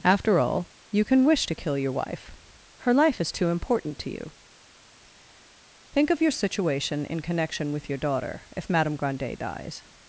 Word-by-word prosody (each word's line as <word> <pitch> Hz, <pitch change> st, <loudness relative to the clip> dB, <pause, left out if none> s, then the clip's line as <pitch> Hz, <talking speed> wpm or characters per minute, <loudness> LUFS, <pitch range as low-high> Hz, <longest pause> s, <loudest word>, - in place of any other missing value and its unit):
After 190 Hz, 0 st, +5 dB
all, 175 Hz, -, 0 dB, 0.2 s
you 210 Hz, 0 st, +2 dB
can 260 Hz, +2 st, +6 dB
wish 310 Hz, 0 st, +5 dB
to 165 Hz, -, -2 dB
kill 145 Hz, -4 st, -3 dB
your 135 Hz, -1 st, -1 dB
wife; 130 Hz, 0 st, -6 dB, 0.5 s
her 245 Hz, -1 st, +2 dB
life 295 Hz, -, +5 dB
is 170 Hz, -, 0 dB
too 175 Hz, -2 st, 0 dB
important 170 Hz, -, -1 dB
to -, -, -6 dB
you. -, -, -10 dB, 1.6 s
Think 295 Hz, +2 st, +3 dB
of 340 Hz, -1 st, +2 dB
your 320 Hz, -, +6 dB
situation 160 Hz, -, -1 dB
in 165 Hz, +3 st, -4 dB
connection 160 Hz, -2 st, -2 dB
with 150 Hz, 0 st, -6 dB
your 140 Hz, -, -2 dB
daughter 135 Hz, -2 st, -3 dB
if 185 Hz, -, -8 dB
Madame 155 Hz, -3 st, +2 dB
Grandet 135 Hz, -3 st, -4 dB
dies. -, -, -8 dB
170 Hz, 175 wpm, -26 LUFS, 145-220 Hz, 1.6 s, can